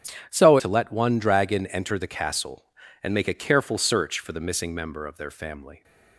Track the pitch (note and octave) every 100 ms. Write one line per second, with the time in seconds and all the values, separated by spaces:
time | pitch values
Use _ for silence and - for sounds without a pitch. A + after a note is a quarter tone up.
0 | - - - - E3 C#3 G2 G#2+ A2+ A2
1 | A#2 A#2 G#2+ G2 G2 G2+ F#2+ F#2 F#2 G2+
2 | F2+ - D#2 - C#2+ C2 _ _ - -
3 | - G#2 F#2+ - - C#3+ - A2 - A2
4 | D2+ - - E2 E2+ F2 F2 E2+ D#2+ D2+
5 | D2 D2+ D2 - D#2+ D2 C#2+ D2 _ _
6 | _